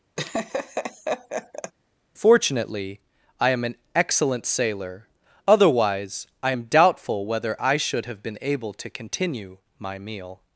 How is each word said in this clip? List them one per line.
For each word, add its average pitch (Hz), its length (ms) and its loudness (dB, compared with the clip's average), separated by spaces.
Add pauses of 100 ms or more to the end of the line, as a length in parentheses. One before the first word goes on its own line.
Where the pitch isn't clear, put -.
(2250)
Fortunately, 107 840 2 (380)
I 127 120 4
am 123 120 0
an 120 140 -6 (180)
excellent 139 520 0
sailor, 101 600 -4 (420)
otherwise 120 800 4 (160)
I 131 80 0
am 123 140 -4
doubtful 123 600 4
whether 110 340 -2
I 135 200 0
should 123 260 -4
have 107 180 -10
been 107 200 -8
able 120 320 -4
to - 160 -14
continue 113 720 -6 (180)
my 98 200 -8
meal. 98 440 -12 (140)